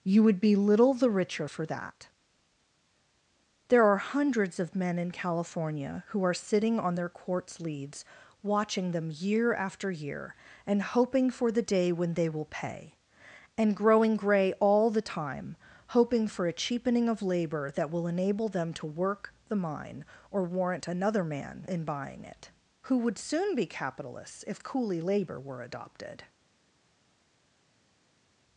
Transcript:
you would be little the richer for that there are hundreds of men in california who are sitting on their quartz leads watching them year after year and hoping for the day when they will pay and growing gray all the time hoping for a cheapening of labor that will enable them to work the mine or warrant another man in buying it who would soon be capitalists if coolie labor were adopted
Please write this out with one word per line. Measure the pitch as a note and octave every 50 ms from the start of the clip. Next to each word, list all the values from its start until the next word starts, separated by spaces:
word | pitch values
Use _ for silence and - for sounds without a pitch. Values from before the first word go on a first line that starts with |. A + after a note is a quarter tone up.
| _
you | F#3+ G3 A3 G#3+
would | A3+ G3+ F3+
be | - G#3+ G#3
little | G3 G3+ G#3 G#3 G#3+ A#3+ C4 C4+
the | A#3 C4 A#3+
richer | G#3 F#3+ F3+ - - - D#3
for | D3 - - D#3+
that | D#3 C#3 B2+ G2 F2 _ _ - - _ _ _ _ _ _ _ _ _ _ _ _ _ _ _ _ _ _ _ _ _ _ _ _ _ _ _ _ _ _ _
there | - B3 A#3+ A3+
are | G#3 G3+
hundreds | G3 - - - C#4 C#4+ D4 A#3+ A3+ G3+ F3+ -
of | - F3+ D#3+ -
men | F#3+ F3+ F3+ E3+
in | F3 F3 F3
california | E3+ - - F3+ E3 E3+ E3+ - - F3+ D#3+ D#3 D3+ D3 C#3 D3 E3 F3 -
who | - - G3+ F#3
are | F3+ F3
sitting | - - - A3 G#3 G#3+ A3+ A3+ A3
on | - F3+ F3
their | F3+ F3 F3
quartz | _ - - - F3+ F3+ F3+ - - -
leads | E3+ E3 D3+ C#3 C#3 C#3+ D3 - - - - - - - _ _
watching | - G3+ G#3 G#3 G#3+ - - G3+ F#3 F3+
them | E3+ E3 E3 D#3+ D#3
year | D3 F3+ G3+ G#3 A3 A#3 A#3+ A3
after | - F#3+ F#3+ - _ - G3
year | F3+ D3 D3+ C#3+ D3 D3 C#3 - - - - - - - _
and | F#3 G3+ G#3
hoping | F#3+ - - A#3+ B3 B3 - C4+ B3+ C4
for | A#3+ - B3 A#3
the | G#3 A#3
day | - - G3+ F#3 F3+ F3
when | F3 E3 F3+ E3+ E3
they | F3 E3 D#3+
will | D#3 D3+ D3+
pay | - - - - C3 - - - - _ _ _ _ _ _ - - - - - _ _
and | - A3 G#3+ G3+
growing | F3+ G3+ A3 A3 A3 A3+ A3 A3
gray | G3+ G3+ G3+ G3+ G3 F#3+ F#3+ -
all | - G#3 G3+ G3+ G#3 A3 A#3+
the | G#3+ A3
time | G#3+ - - F3 D3+ C#3 C3+ C#3+ B2 C3+ D#3 _ - - - - _
hoping | - - A#3+ A#3+ A#3+ B3 A#3 A3
for | G#3 - - F#3
a | E3+ E3
cheapening | - - - A#3+ A#3+ - B3+ A#3+ A#3+ A#3+ A#3
of | A3+ G#3
labor | G#3 F#3 F3+ F3 E3+ D#3 D#3+ D3+ C#3 C#3
that | - - E3 D3
will | E3 F3 E3+
enable | E3+ E3+ F3+ F#3 G3 G#3 G3+ A3+
them | G#3+ F#3 F3+ E3 E3+ E3
to | - -
work | D#3 D3 E3 F#3 G3 G3+ G3+ - - _ _ _ _
the | A3+
mine | G3+ F3+ D#3+ D3 - - - - C3+ D3+ - - - - _
or | - G3+ F#3
warrant | E3+ F3+ F#3 F3+ F3+ F3+ D#3 -
another | E3+ F3 F3+ F#3+ G#3 G#3+ G#3 F3
man | D#3+ D3+ C#3 - C3 C3 C3 D3
in | - F#3+ E3+ D#3
buying | D3+ D3+ C#3+ C#3 C3+ C3 - -
it | - - _ - - _ _ _ _ _ _ -
who | - C4+
would | B3 A3+ A#3+ G3+
soon | - - - D4 D#4 G4 G#4 F4+
be | B3 F#3
capitalists | - - - D#3 C3+ - - - B2 A#2+ - - - - - -
if | - G3+ - -
coolie | - - C4 A#3+ G#3 F3+ E3 D#3+
labor | F#3 G3 G#3 F#3 - - -
were | C3+ C#3 C3 B2
adopted | A#2+ B2 - A#2+ A2 - _ - - - - - - _ _ _ _ _ _ _ _ _ _ _ _ _ _ _ _ _ _ _ _ _ _ _ _ _ _ _ _ _ _ _ _ _ _ _ _ _ _ _ _ _ _ _ _ _ _